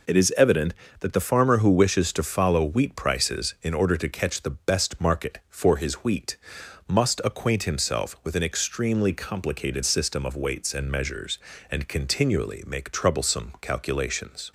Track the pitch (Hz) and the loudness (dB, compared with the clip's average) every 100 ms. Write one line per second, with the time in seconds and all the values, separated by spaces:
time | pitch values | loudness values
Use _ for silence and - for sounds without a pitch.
0 | - 90 92 - 135 80 78 - - - | 4 4 4 6 6 6 0 -4 -18 -8
1 | 92 - - 123 127 117 110 90 98 - | -2 -2 2 4 4 6 6 6 6 4
2 | 85 - 78 - 92 85 78 98 139 - | 0 -2 -2 2 4 4 2 0 -2 -2
3 | 69 65 - - - - 82 80 90 82 | -4 0 -2 -2 -6 -6 -4 0 2 2
4 | 78 - 90 - - 71 - 95 - - | -2 -2 -4 -2 -6 -4 -2 0 -2 0
5 | 85 82 - - _ - 92 73 78 - | 0 0 -4 -10 _ 2 4 4 0 -2
6 | 120 98 - - - - - - - 98 | -2 -2 -6 -12 -16 -18 -18 -18 0 2
7 | 120 - - - 117 113 - 71 - 57 | 2 0 -4 -2 0 0 0 -2 -2 -2
8 | 50 - 80 87 82 - - - 117 110 | -4 -6 -4 -2 -2 -2 -4 -2 0 2
9 | 101 90 - 95 82 69 69 65 - - | 2 0 -6 -4 -4 -4 -4 -2 0 0
10 | 78 - 67 71 69 65 - 73 67 69 | 0 -4 -4 -4 -4 -4 -6 -6 -4 -2
11 | 67 67 - - - - - 73 69 78 | -4 -6 -8 -10 -10 -20 -8 -6 -4 -4
12 | 67 - 143 87 53 53 57 65 - - | -4 0 2 2 -2 -8 -8 -8 -8 0
13 | 92 69 64 65 57 - - 65 - 69 | 2 2 -2 -2 -6 -12 -6 -4 -2 -2
14 | 65 - - - - | -2 -4 -8 -14 -14